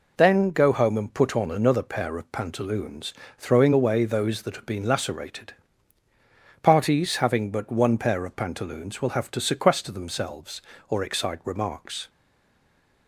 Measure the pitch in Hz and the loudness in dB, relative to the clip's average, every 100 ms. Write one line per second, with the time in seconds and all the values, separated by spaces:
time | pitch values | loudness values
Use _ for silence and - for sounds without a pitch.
0 | _ - 175 196 190 156 143 127 113 107 | _ 4 6 6 2 4 4 4 2 2
1 | 104 - 131 117 90 85 120 120 - - | -4 0 2 2 -2 2 2 2 -2 -6
2 | 85 82 - - 92 - 98 107 73 73 | -6 -8 -8 -8 -8 -8 -4 -4 -6 -10
3 | - - - _ - 123 143 139 120 110 | -12 -14 -20 _ 2 6 6 4 4 2
4 | 117 110 107 110 - - - 104 104 135 | 0 0 -2 -4 -8 -12 -8 -4 0 0
5 | - 76 76 - - - _ _ _ _ | -2 -8 -12 -14 -18 -20 _ _ _ _
6 | _ _ _ _ _ _ - 160 143 147 | _ _ _ _ _ _ 4 4 4 0
7 | 180 - 123 117 104 104 - 113 120 117 | 0 -2 0 0 -2 -4 -4 0 2 2
8 | 123 92 90 - 92 - 90 80 87 - | 0 -2 -4 -6 -8 -6 -10 -10 -12 -6
9 | 127 127 - - - - 185 - - 95 | -4 -4 -6 -6 -4 2 2 2 -8 -10
10 | 87 - 85 73 - - - - _ 107 | -8 -6 -6 -8 -16 -18 -18 -20 _ -4
11 | 92 - 95 85 - 95 104 78 - - | -4 -4 -4 -6 -8 -4 -4 -6 -12 -14
12 | - _ _ _ _ _ _ _ _ _ | -14 _ _ _ _ _ _ _ _ _